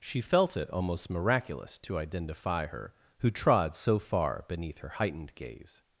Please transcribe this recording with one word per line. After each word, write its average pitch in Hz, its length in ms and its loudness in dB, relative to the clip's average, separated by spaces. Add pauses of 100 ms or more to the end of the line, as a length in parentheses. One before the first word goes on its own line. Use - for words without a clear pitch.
She - 160 -4
felt 175 380 4
it 80 140 -2
almost 90 400 0
miraculous 90 640 0
to - 220 -4
identify 80 640 -2
her 57 300 -10 (240)
who 120 100 4
trod 101 460 4
so 110 240 2
far 76 480 0
beneath 85 320 -6
her - 100 -10
heightened 80 460 -4
gaze. - 480 -14 (160)